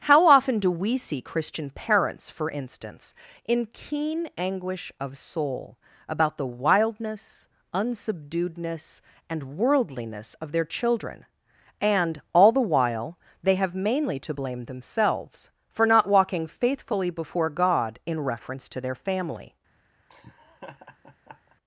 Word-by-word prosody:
How 295 +4 +9
often 275 -6 +8
do 190 -3 +2
we 200 +9 0
see 150 - -4
Christian 155 0 -4
parents, 205 - +1
for 155 -1 -4
instance, 140 -4 -7 0.3
in 235 -1 +1
keen 305 +7 -4
anguish 185 0 -4
of 135 0 -6
soul 145 -2 -5 0.3
about 155 -1 +1
the 140 - -3
wildness, 215 - 0 0.2
unsubduedness, 170 -6 -4 0.3
and 145 -4 -6
worldliness 135 - 0
of 160 -2 -9
their 165 0 +2
children; 235 +8 -2 0.5
and, 180 -7 +2
all 190 +5 +10
the 255 -1 +2
while, 130 - 0 0.2
they 190 - +5
have 190 -2 -1
mainly 215 - 0
to 155 - -4
blame 130 -4 -5
themselves 130 - -2 0.2
for 225 - +2
not 225 -2 +6
walking 190 -4 +4
faithfully 225 - -1
before 165 -1 -2
God 150 -9 +1
in 160 -1 -3
reference 130 0 -5
to - - -5
their 130 0 -4
family. 180 - -5
175 Hz, 120 wpm, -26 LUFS, 145-215 Hz, 0.5 s, all